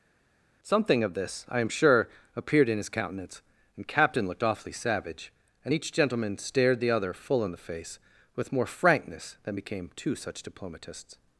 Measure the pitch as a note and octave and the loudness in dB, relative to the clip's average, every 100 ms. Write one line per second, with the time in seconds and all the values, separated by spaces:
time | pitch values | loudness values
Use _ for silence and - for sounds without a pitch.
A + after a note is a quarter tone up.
0 | _ _ _ _ _ _ - G#3+ A3 C3 | _ _ _ _ _ _ 0 0 4 4
1 | G#2+ F2+ F2+ - - A#2+ A2+ - D#3 A#2+ | 4 -2 -8 -10 -4 -2 -2 4 6 6
2 | G2 - _ - - D3+ A#2+ G#2+ G2 A#2 | 4 -8 _ -12 2 4 4 2 -4 -4
3 | F#2 F#2+ F2+ - _ _ _ - - D3 | -4 -8 -10 -16 _ _ _ -14 -4 2
4 | D3+ C3+ F#2+ F2 A2+ G#2+ - - A#2+ G2+ | 2 2 -4 0 -2 -2 -8 -6 -2 -2
5 | E2+ D#2 - _ _ _ B2 D#3 - - | -4 -12 -16 _ _ _ -4 -4 -2 0
6 | C#3 A#2+ G#2+ G2 - C#3 B2+ B2 A#2+ A2+ | 2 0 -4 -6 -2 2 4 4 2 0
7 | F#2+ F2 - C3 G2+ F2 - E2 E2 - | -2 -6 -2 0 0 -6 -10 -10 -10 -18
8 | _ _ _ - A#2+ C#3 A2+ - F3 - | _ _ _ -8 -4 -2 -4 2 4 4
9 | - E2 - - - G2+ - G2+ F2 - | 0 -14 -14 -12 -8 -8 -6 -8 -10 -8
10 | D#3+ B2 - - - - F#2 D#2 - - | -6 -6 -8 -12 -14 -12 -14 -12 -14 -16
11 | - - _ | -18 -20 _